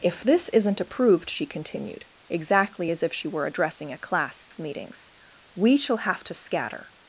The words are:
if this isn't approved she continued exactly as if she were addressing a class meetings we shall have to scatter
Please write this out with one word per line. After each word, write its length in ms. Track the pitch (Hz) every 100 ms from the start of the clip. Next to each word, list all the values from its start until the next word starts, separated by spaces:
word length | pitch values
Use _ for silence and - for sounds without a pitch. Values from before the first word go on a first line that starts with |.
if 220 | 175 -
this 260 | 226 339 -
isn't 320 | 226 202 202
approved 480 | - - 247 175 -
she 160 | -
continued 600 | 147 156 156 - 139 - - - -
exactly 640 | 175 156 196 196 - 170
as 140 | 165
if 80 | 165
she 160 | - 156
were 180 | 156 143
addressing 460 | 147 156 - 151
a 60 | 147
class 500 | - 175 143 - - -
meetings 540 | 156 - - - - - - - -
we 220 | - 220 277
shall 220 | - 220
have 260 | 208 185
to 100 | -
scatter 580 | - - 160 117 - - -